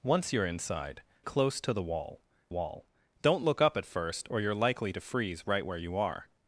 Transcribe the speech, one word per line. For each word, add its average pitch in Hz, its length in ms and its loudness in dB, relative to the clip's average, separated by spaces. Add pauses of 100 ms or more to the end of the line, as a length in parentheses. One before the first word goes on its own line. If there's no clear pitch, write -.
"Once 165 300 2
you're 107 120 4
inside, 82 560 -4 (200)
close - 400 0
to 127 120 0
the 101 100 0
wall 82 380 -4 (280)
wall. 87 360 -4 (380)
Don't 160 200 6
look 151 180 2
up 151 160 6
at 95 80 -2
first 82 460 -4
or 113 100 0
you're 104 140 2
likely 113 380 0
to 95 80 -4
freeze 98 460 -4
right 101 200 0
where 90 120 -6
you 85 180 -4
are. 95 320 -2 (200)